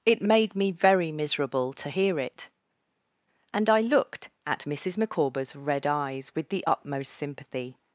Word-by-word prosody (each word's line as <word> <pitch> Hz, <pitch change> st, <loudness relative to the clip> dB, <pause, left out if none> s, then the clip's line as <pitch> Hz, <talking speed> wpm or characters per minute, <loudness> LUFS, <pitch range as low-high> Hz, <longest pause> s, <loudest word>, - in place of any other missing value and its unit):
It 230 Hz, 0 st, +5 dB
made 220 Hz, 0 st, +4 dB
me 195 Hz, 0 st, +2 dB
very 185 Hz, -2 st, +4 dB
miserable 140 Hz, -4 st, -1 dB
to 145 Hz, +1 st, -8 dB
hear 190 Hz, -2 st, +1 dB
it, 125 Hz, -, -7 dB, 1.0 s
and 210 Hz, +2 st, 0 dB
I 220 Hz, 0 st, +7 dB
looked 255 Hz, +6 st, +1 dB, 0.2 s
at -, -, -3 dB
Missus 150 Hz, +7 st, -4 dB
Micawber's 135 Hz, -, -1 dB
red 140 Hz, 0 st, -2 dB
eyes 140 Hz, -1 st, -2 dB
with 160 Hz, +3 st, -4 dB
the 195 Hz, -2 st, -2 dB
utmost 135 Hz, -1 st, -1 dB
sympathy. 135 Hz, -3 st, -8 dB
150 Hz, 150 wpm, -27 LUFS, 140-195 Hz, 1.0 s, I